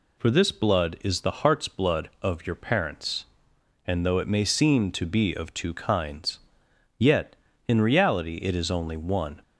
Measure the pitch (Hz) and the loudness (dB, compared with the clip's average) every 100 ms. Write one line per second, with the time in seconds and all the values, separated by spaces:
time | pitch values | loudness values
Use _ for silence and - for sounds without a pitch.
0 | _ _ 120 139 196 - 107 92 85 - | _ _ 2 4 2 2 4 4 2 -2
1 | 101 90 95 - 147 151 - - 92 80 | -4 -2 -2 2 2 2 -4 -2 0 0
2 | - _ 101 82 - 85 - 110 78 73 | -4 _ -4 -4 -6 -10 -2 -2 -2 -8
3 | - - - _ _ _ _ _ - 87 | -8 -8 -12 _ _ _ _ _ -4 0
4 | 87 92 82 104 104 - 151 139 98 - | 0 0 0 -2 0 2 2 4 0 -4
5 | 85 110 101 - 82 - 87 80 - 98 | -2 0 0 -2 -8 -6 -8 -6 -2 -2
6 | 76 76 - - _ _ _ _ _ _ | -2 -8 -10 -10 _ _ _ _ _ _
7 | 123 127 78 _ _ _ - 113 110 151 | 2 2 -2 _ _ _ 0 2 4 4
8 | 196 98 82 82 92 90 85 90 80 80 | 2 0 -4 -4 -2 -2 0 -2 -2 -6
9 | 82 95 76 78 _ | -2 -2 -2 -8 _